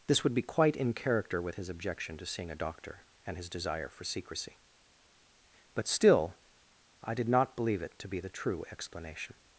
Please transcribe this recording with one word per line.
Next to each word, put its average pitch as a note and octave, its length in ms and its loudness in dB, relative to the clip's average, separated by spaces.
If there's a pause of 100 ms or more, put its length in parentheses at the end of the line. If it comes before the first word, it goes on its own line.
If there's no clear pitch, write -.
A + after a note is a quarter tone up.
This C#3+ 160 4
would C3 100 2
be A#2+ 80 2
quite D#3 340 4
in B2 180 0
character G#2+ 480 0
with F2 140 -4
his F#2 140 -6
objection E2+ 500 -6
to E2+ 80 -10
seeing E2+ 240 -6
a D#2 60 -8
doctor - 480 -6 (220)
and F2+ 100 -6
his F2+ 120 -8
desire D#2+ 400 -4
for - 160 -14
secrecy. - 540 -8 (1160)
But A2+ 120 -2
still, G2+ 480 8 (720)
I A2+ 100 -2
did A2+ 140 0
not B2+ 280 4
believe A2+ 260 0
it - 180 -10
to G#2 80 -10
be F#2 120 -4
the F#2 80 -8
true F2+ 440 -4
explanation. - 640 -10 (220)